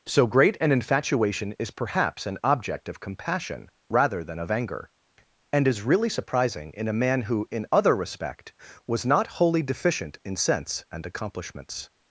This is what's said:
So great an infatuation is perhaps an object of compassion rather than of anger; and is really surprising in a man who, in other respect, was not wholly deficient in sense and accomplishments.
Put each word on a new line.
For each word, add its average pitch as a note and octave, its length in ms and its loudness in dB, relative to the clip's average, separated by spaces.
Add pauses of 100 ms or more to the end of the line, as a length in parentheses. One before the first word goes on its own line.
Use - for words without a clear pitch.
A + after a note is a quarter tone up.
So C3+ 180 6
great C#3 340 4
an D#3 120 4
infatuation A2+ 880 0
is A2 100 -4
perhaps - 560 -4
an G2 180 -4
object A#2 460 -2
of F2 100 -10
compassion G2 680 -8 (180)
rather A2 360 2
than D#2+ 160 -8
of E2+ 100 -4
anger; G#2+ 400 -4 (640)
and C#3+ 140 4
is A2 160 2
really G3 260 2
surprising A#2 640 -2
in A2 140 -4
a G#2+ 60 0
man B2+ 280 0
who, A2 300 0
in A2 200 -4
other F#3+ 240 4
respect, - 580 -8 (340)
was A#2 180 -2
not D3 220 4
wholly E3 340 2
deficient C3 640 -2
in G2 100 -4
sense - 560 -2
and E2 140 -8
accomplishments. - 840 -10 (180)